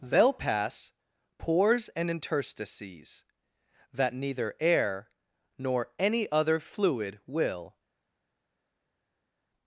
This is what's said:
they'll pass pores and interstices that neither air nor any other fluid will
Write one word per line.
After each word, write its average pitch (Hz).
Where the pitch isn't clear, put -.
they'll 175
pass 113
pores 208
and 170
interstices 110
that 123
neither 131
air 117
nor 127
any 214
other 156
fluid 113
will 107